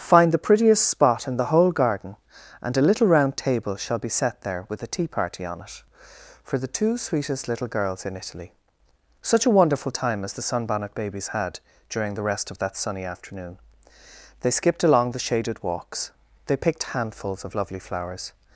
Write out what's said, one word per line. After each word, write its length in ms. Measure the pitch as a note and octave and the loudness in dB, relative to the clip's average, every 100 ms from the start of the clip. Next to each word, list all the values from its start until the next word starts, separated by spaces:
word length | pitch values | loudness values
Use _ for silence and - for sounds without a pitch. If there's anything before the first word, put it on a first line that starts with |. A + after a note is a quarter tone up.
Find 320 | - E3+ E3+ | 8 6 6
the 140 | D#3+ - | 2 4
prettiest 420 | G#3+ A3+ G#3+ - | 6 6 4 2
spot 360 | - C3+ A2+ | 4 4 4
in 120 | - B2 | -2 -2
the 80 | |
whole 260 | B2 D#3+ F3+ | 2 4 4
garden, 460 | E3 B2 G2 F#2 G2+ _ - - - | 4 0 0 -6 -14 _ -20 -20 -8
and 140 | - | -2
a 60 | C3 | 2
little 260 | D3 G#3+ G#3 | 4 4 6
round 300 | D#3+ C#3 - | 6 4 0
table 400 | - B2 G#2 G2 | -2 0 -2 -6
shall 220 | - A#2 | -4 -4
be 100 | A#2 | -2
set 320 | - B2+ - | -2 -2 -4
there 240 | G#2 F2+ F#2+ | -6 -6 -6
with 160 | G#2+ | -8
a 40 | A2+ | -6
tea 200 | - E3+ | -6 -4
party 380 | - F2 - | -2 -4 -4
on 160 | F2 E2+ | -10 -10
it 220 | - - _ _ - - - - | -12 -18 _ _ -20 -20 -20 -20
for 140 | - C3 | -6 -6
the 100 | C3 | -4
two 300 | - G#3+ A#3 | -2 -2 -2
sweetest 500 | - D3+ C#3 C3+ - | -2 -4 -2 -6 -4
little 200 | A#2 A#2+ | -6 -4
girls 380 | A#2 G2 F#2 | -2 -2 -4
in 120 | G2 F#2 | -8 -10
Italy." 340 | - F2 F2 _ _ _ _ _ _ _ | -12 -14 -16 _ _ _ _ _ _ _
Such 240 | - A3+ | 0 2
a 100 | B3+ | 6
wonderful 360 | G3 E3 C#3+ C3+ | 6 6 2 -2
time 340 | - B2+ G#2 | -4 -4 -2
as 80 | G2 | -6
the 80 | - | -6
Sunbonnet 540 | - B2 A2+ G#2+ G#2 | -4 -4 -2 -4 -4
Babies 340 | - G#2 G2 - | -6 -6 -6 -6
had 300 | A2 F#2 - _ _ _ | -4 -4 -8 _ _ _
during 280 | A2+ G#2 | -4 -4
the 100 | G2+ | -2
rest 260 | G#2 G2+ - | -2 -2 -6
of 60 | F#2+ | -6
that 180 | G2 | -6
sunny 300 | - A2+ F#2+ | -4 -6 -6
afternoon. 540 | F#2 F2+ - F#2+ F2 E2+ - _ _ _ - - - _ | -8 -10 -12 -12 -12 -14 -20 _ _ _ -20 -20 -20 _
They 100 | B2 | -2
skipped 320 | - E3+ E3+ | 2 0 4
along 280 | E3 B2+ B2 | 6 6 4
the 140 | B2 | -4
shaded 380 | - A#2 A#2 A2 | -2 -2 -2 -4
walks. 480 | F#2+ F2 - - - _ _ _ - | -4 -6 -8 -10 -10 _ _ _ -4
They 100 | C#3 | 0
picked 340 | E3+ - - | 0 -2 -6
handfuls 540 | C3 A2+ - G2+ F#2+ | -4 -4 -6 -8 -6
of 100 | - | -6
lovely 240 | G#2+ G2 F#2+ | -4 -4 -6
flowers. 540 | - F#2 F2 F#2 - _ _ | -6 -6 -6 -10 -14 _ _